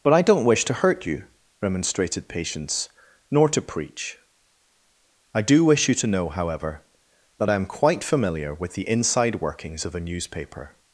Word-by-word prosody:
"But 145 - +6
I 170 +3 +7
don't 205 - +5
wish 115 -2 +5
to - - -2
hurt - - +3
you," - - -5 0.4
remonstrated 95 -3 -2
Patience, 80 -3 -4 0.4
"nor 150 +2 +6
to 155 - +1
preach. - - -8 1.2
I 110 - +2
do 145 +8 +6
wish 150 -2 +6
you 130 - +5
to 120 - 0
know, 95 -5 0
however, 80 -2 -5 0.6
that 105 0 +1
I 105 - +4
am 95 -1 -2
quite 150 - +2
familiar 80 - -1
with 90 +3 -8
the 95 - -6
inside 115 0 +2
workings 80 -1 -6
of - - -8
a 90 - -5
newspaper. 85 +1 -9
100 Hz, 170 wpm, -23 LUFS, 85-130 Hz, 1.2 s, I